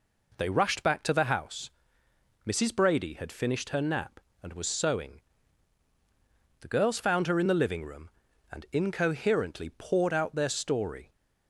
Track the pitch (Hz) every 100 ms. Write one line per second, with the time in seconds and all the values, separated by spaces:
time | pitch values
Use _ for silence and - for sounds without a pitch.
0 | _ _ _ - 87 101 196 - 160 151
1 | - 151 131 113 71 - - _ _ _
2 | _ _ _ _ - - 226 - 190 147
3 | 87 76 82 - 120 123 - 143 151 151
4 | - - _ _ 90 85 85 - 160 110
5 | 69 69 _ _ _ _ _ _ _ _
6 | _ _ _ _ _ _ - 127 220 233
7 | 202 180 170 170 180 185 123 87 76 71
8 | 80 _ _ _ _ 76 - 147 196 185
9 | 170 156 202 202 90 - 82 _ - 185
10 | 175 160 160 151 147 - - 131 95 65
11 | - _ _ _